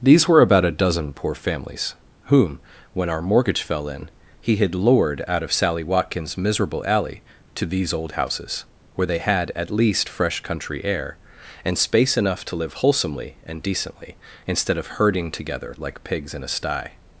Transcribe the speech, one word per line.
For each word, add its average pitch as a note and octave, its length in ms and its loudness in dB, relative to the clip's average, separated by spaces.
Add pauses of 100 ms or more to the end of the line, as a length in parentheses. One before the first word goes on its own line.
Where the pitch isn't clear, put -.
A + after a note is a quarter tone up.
These C#3+ 240 8
were D#3+ 140 8
about F#2+ 240 6
a E2+ 60 2
dozen D#2 420 0
poor D2+ 220 -4
families, C#2 580 -6 (320)
whom, F#2+ 340 4 (340)
when F2+ 160 0
our D#2+ 120 -2
mortgage G2 400 2
fell D2+ 260 -4
in, D2 220 -10 (300)
he A2+ 160 2
had G2 180 2
lured F#2 540 4
out F2 160 -2
of E2 100 -4
Sally E2+ 300 0
Watkins' E2+ 540 -2
miserable F#2 500 -2
alley G2+ 340 -2 (320)
to - 140 -4
these F2 260 -2
old D#2+ 200 -4
houses, - 520 -6 (300)
where F#2 100 0
they E2+ 140 -2
had F2+ 360 -2
at F2 140 -6
least G#2+ 400 2
fresh - 300 -2
country D2+ 440 -6
air, D2 360 -6 (440)
and F#2 140 -2
space - 400 2
enough G2 280 -2
to - 100 -8
live E2 200 -6
wholesomely D2+ 680 0
and D#2+ 180 -10
decently, - 540 -6 (320)
instead F2+ 280 -2
of D#2+ 120 -6
herding F#2 420 0
together C2+ 480 -8
like C#2+ 260 -10
pigs D2+ 300 -6
in C#2 100 -8
a C2+ 40 -10
sty. - 500 -6 (240)